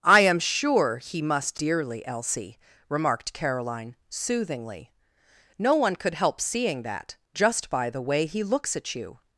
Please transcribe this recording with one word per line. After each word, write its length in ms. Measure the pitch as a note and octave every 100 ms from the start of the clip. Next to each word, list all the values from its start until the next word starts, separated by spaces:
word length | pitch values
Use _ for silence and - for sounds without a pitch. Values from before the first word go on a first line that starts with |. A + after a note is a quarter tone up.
"I 180 | - G#3
am 180 | F#3+ F3
sure 580 | - - D4 B3+ C3+ A#2+
he 240 | - E3
must 380 | D3+ D3 - -
dearly, 500 | D3+ E3 C3+ A2+ -
Elsie," 520 | A#2+ A#2+ - G2+ - _ _ _
remarked 420 | D3 D#3 A#2 -
Caroline, 640 | - D#3 B2+ A#2+ A#2 A2+ - _
soothingly; 840 | - - A#3+ F#3 C3 A2+ F#2 - _ _ _ _ _ _ -
"no 160 | A#3
one 220 | D#4 A3+ F3+
could 200 | F#3+ -
help 260 | E3+ -
seeing 400 | - A#3 A#3 C3+
that 340 | A2+ G2+ - - _
just 360 | - G#3+ A3+ -
by 200 | C3 A#2+
the 120 | C3
way 240 | B2+ C#3+ D#3+
he 180 | G#3+
looks 320 | G3+ C4+ - E3+
at 180 | -
you." 260 | B2 F#2 C#2 _